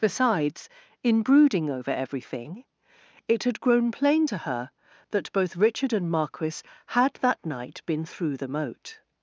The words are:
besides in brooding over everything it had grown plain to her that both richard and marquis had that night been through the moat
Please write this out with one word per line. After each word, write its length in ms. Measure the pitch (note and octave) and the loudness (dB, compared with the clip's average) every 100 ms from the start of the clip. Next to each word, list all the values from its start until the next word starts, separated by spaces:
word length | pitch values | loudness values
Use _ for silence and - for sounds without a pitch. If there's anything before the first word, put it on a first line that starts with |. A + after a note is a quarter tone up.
besides 640 | G#3+ - B3+ F#3 D3 - - - - _ | -2 0 0 2 0 -4 -20 -20 -20 _
in 180 | A#3+ A3+ | 0 2
brooding 480 | G#3+ C#4+ D4 F3+ D#3 | 6 6 6 4 -2
over 220 | C3 B2+ | -4 -4
everything 720 | B2+ C3+ C3+ - B2+ B2 G3+ - _ _ _ _ - - | -4 -4 -6 -6 -10 -10 -14 -16 _ _ _ _ -18 -2
it 160 | A3+ | 0
had 180 | B3 A3 | 0 0
grown 300 | B3 A#3+ A#3 | 2 2 2
plain 340 | - C#4+ D#4+ | 2 2 4
to 140 | D#4 F#3+ | 2 -2
her 320 | E3 B2 B2 _ _ - _ | -4 -4 -6 _ _ -20 _
that 200 | G3+ - | -4 -2
both 240 | G3 F#3 F3 | -2 -2 2
richard 340 | G#3+ - C4+ | 0 2 -2
and 180 | G#3 F3 | 0 0
marquis 540 | E3 D#3 - D#3+ - - - - | 0 -2 -4 -6 -6 -16 -20 -4
had 280 | B3 C4+ | 0 0
that 300 | - B3 - | 2 0 0
night 360 | E3 B2+ B2+ - | -4 -6 -8 -10
been 200 | - D#3 | -4 -4
through 320 | D#3+ - E3 C3+ | -4 -4 -4 -4
the 100 | B2+ | -4
moat 540 | D3 C#3 - - - _ _ | -4 -4 -8 -16 -20 _ _